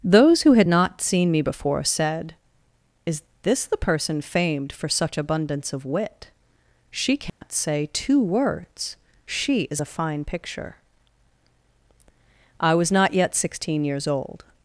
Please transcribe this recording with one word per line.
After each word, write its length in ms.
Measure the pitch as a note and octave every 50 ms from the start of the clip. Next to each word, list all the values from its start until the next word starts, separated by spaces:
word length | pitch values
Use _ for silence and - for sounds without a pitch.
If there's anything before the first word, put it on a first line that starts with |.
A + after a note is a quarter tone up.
| -
Those 380 | F#3+ F3+ G#3+ C4+ D#4+ E4+ E4
who 120 | - D#4 B3+
had 140 | A3+ G3
not 360 | F3+ E3+ E3+ F3+ - - -
seen 280 | - - - F3+ F3+ F3
me 120 | D#3+ D#3
before 420 | D3 - - - - C#3+ C#3+ C#3 C#3+
said, 520 | - - - D#3+ D3+ D#3+ E3 E3 E3 - _ _ _ _ _ _ _ _ _ _ _ _ _ _
"Is 180 | E3+ D#3+ D3 _ _ _ _ -
this 220 | F#3 B3+ - -
the 100 | - G#4+
person 460 | - - - D#3+ D3+ - - D#3+ D3
famed 500 | C#3+ - - F3 F3 E3+ D3+ C#3 C#3 C#3
for 160 | - - -
such 300 | D3+ - - E3+ D#3 -
abundance 560 | - D3 D3 D#3 D#3 D#3 D3 D3 C#3+ C#3+ - -
of 120 | C3+ C3+
wit? 440 | C3 C#3+ F#3+ A3 - _ _ - - _ _ _ _ _ _ _ _ _ _ _ _
She 280 | - - - - C4+
can't 360 | C#4+ - - - _ - _ -
say 360 | - - E3 D3+ D3 D3 -
two 300 | - - - - C#4 C#4+
words. 760 | A#3 E3+ F3+ A#3 C#4 G#3+ - - F3 _ _ - - - - _ _ _ _ _ _
She 380 | - - - - - C#4 A3+ C#3+
is 180 | - D3+ D3+
a 60 | D3
fine 380 | - - - E3 D#3 D3+ D3
picture." 580 | D3 - - E3+ - - - - - - - _ _ _ _ _ _ _ _ _ _ _ _ _ _ _ _ _ _ _ _ _ _ _ _ _ _ _ _ _ _ _ _ _ _ _ _ _
I 140 | E3+ E3 D#3+
was 180 | E3+ F3 E3
not 220 | G3 F#3+ F#3+ - -
yet 220 | F#3 F3+ F3 -
sixteen 500 | - - E3 - - - - D#3 D3+ D3
years 200 | C#3+ C#3 C#3 D3
old. 380 | D3+ C#3+ C3+ - - - - - _ _ _